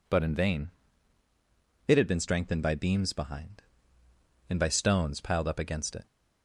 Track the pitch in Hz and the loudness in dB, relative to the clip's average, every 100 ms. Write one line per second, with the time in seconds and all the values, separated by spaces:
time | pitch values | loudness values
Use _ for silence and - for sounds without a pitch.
0 | _ 92 80 76 95 80 82 _ _ _ | _ 0 2 0 0 -2 -6 _ _ _
1 | _ _ _ _ _ _ _ _ - 143 | _ _ _ _ _ _ _ _ 4 4
2 | 98 87 - 87 87 82 78 76 90 98 | 4 0 2 -2 0 0 0 0 0 0
3 | 95 - 76 73 82 104 _ _ _ _ | -2 -4 -8 -8 -12 -18 _ _ _ _
4 | _ _ _ _ - 87 82 - 104 95 | _ _ _ _ -6 0 0 2 2 2
5 | 78 71 - 87 80 78 80 78 - - | 0 -4 -2 0 0 -2 -4 -4 -6 -10
6 | - _ _ _ | -16 _ _ _